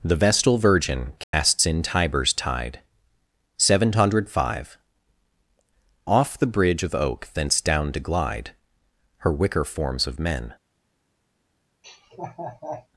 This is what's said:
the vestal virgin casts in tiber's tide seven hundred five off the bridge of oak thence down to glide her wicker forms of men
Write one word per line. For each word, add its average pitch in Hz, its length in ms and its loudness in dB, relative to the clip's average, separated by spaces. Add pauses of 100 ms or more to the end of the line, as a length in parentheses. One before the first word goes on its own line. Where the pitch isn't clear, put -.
the 87 120 2
vestal 107 420 4
virgin 92 600 2
casts - 480 0
in 80 160 0
tiber's 73 500 0
tide 62 460 -6 (760)
seven 107 360 4
hundred 104 340 2
five - 520 -4 (1300)
off 117 320 2
the 123 140 0
bridge 90 300 2
of 85 120 -4
oak 67 380 -2
thence 73 300 0
down 76 300 0
to 67 80 -4
glide 65 500 -4 (720)
her 82 120 0
wicker 76 320 0
forms 65 420 -4
of 69 140 -10
men 73 300 -4 (2500)